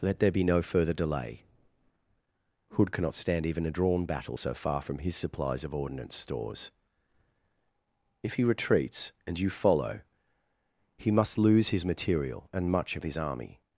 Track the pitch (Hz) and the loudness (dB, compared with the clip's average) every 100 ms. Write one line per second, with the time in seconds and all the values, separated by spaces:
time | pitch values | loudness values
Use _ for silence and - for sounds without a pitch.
0 | 95 98 104 92 90 87 85 90 82 78 | -2 2 2 4 4 4 4 2 2 0
1 | 80 73 58 57 _ _ _ _ _ _ | 0 -2 -4 -12 _ _ _ _ _ _
2 | _ _ _ _ _ _ _ - 98 - | _ _ _ _ _ _ _ 2 2 2
3 | 82 - - 85 80 82 82 78 92 90 | -2 -2 -2 0 0 -2 -2 0 2 2
4 | 85 73 - 62 69 62 78 71 - 71 | 0 -4 -4 -6 -4 -4 -2 -4 -4 -6
5 | 87 85 78 - 69 64 76 73 69 65 | -4 -4 -4 -4 -4 -4 -6 -6 -6 -8
6 | 60 - - 65 55 53 - _ _ _ | -10 -12 -8 -6 -6 -8 -12 _ _ _
7 | _ _ _ _ _ _ _ _ _ _ | _ _ _ _ _ _ _ _ _ _
8 | _ _ 110 - 120 113 - 101 64 - | _ _ -6 0 2 2 4 2 2 -4
9 | - _ - 85 95 - 101 80 55 - | -6 _ -8 -2 -2 2 4 4 0 -8
10 | _ _ _ _ _ _ _ _ _ _ | _ _ _ _ _ _ _ _ _ _
11 | 110 107 107 - 107 110 110 95 90 85 | 2 4 2 4 6 6 4 0 0 -2
12 | - 82 67 57 - 95 90 92 - 82 | 0 0 -2 -8 -8 -4 0 0 -2 -6
13 | 82 80 76 64 50 - _ | -6 -4 -4 -6 -10 -16 _